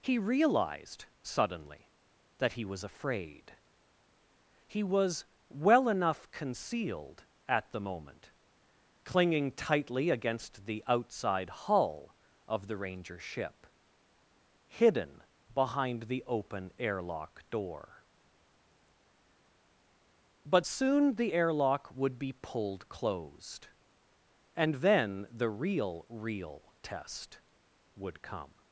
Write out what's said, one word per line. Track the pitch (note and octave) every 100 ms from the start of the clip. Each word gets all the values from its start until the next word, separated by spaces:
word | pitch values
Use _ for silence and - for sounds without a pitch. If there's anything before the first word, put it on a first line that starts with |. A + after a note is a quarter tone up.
He | - B3
realized, | G3 C4 D#4 C#3 E2 D2 D2 - - _
suddenly, | - - G#2 E2+ D2 D2 _ _ _ _ _ _
that | B2+
he | A#2+
was | G2+ F#2+
afraid. | G2+ - C#3+ A2+ E2 C#2+ - - _ _ _ _ _ _ _ _ _ _ _
He | G#3
was | G3+ G3 F#3+ E3 - _ _
well | C#3 E3+ B3 B3+
enough | F#3+ F3 D3+ -
concealed | - C#3+ A#2+ - A#3+ F#3 E2+ C#2+ - - _ -
at | A#2+ -
the | A2
moment, | G2+ F2 D2 - - _ _ _ _ _ _ _
clinging | - F#3 F3 D#3 C#3
tightly | - - D3+ D3 B2+ E3
against | B2+ A2+ A2+ - -
the | G2+ G#2+ -
outside | B2 A#2+ - A#2 F#2+ F#2
hull | - - G#3 G#2 D2+ C#2+ _ _ _ -
of | A2 G2
the | G#2
Ranger | F#2+ F#2 F2+ F2
ship, | - - F2 _ - _ _ _ _ _ _ _ _ _ _
hidden | - A#3 C#3 D2+ C#2 - _ _
behind | - C3 C3+ C3 A#2+
the | A2+ B2+
open | - A#2 - G2 F#2 -
airlock | A#2+ G2 F2 D#2+ D2+ - -
door. | A2+ F#2+ D2+ - - _ _ _ _ _ _ _ _ _ _ _ _ _ _ _ _ _ _ _ _ _ _ _ _
But | D3 F3+
soon | F3 - C4 C#4+ C#4+
the | G#3+ A#3
airlock | E3 E3 D3+ C#3 C#3 -
would | C3 C3+ B2
be | C3+
pulled | - - A#2+ G#2 G2 -
closed, | - A#2 F#2 D2+ C#2+ - - - _ _ _ _ _ _ _ _
and | - D#3 C#3
then | F3+ G3 G#2+ G2 G2+
the | A2+ A#2
real | G#2 E3+ F3+ G2+ E2+ -
real | A#2 A2 G#2 E2+ C#2+ - _
test | - G2 - - - - _ _ _ _ _ -
would | F#2+ -
come. | - F#2 C#2 _ _